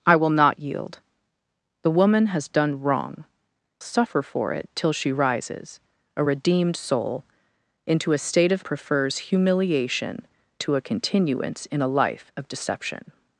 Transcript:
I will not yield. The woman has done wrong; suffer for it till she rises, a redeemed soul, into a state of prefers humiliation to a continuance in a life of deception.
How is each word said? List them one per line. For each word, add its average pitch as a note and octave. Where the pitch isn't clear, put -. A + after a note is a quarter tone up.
I E3+
will D#3+
not D3+
yield. -
The D#3+
woman G#3
has F3+
done D3
wrong; C#3
suffer -
for G#2+
it -
till D#3
she D3
rises, C3
a D3
redeemed E3+
soul, A#2+
into D#3+
a C#3+
state F3
of F#3+
prefers C#3
humiliation F#3
to D3
a C3+
continuance -
in D3
a C3
life C3
of C3+
deception. -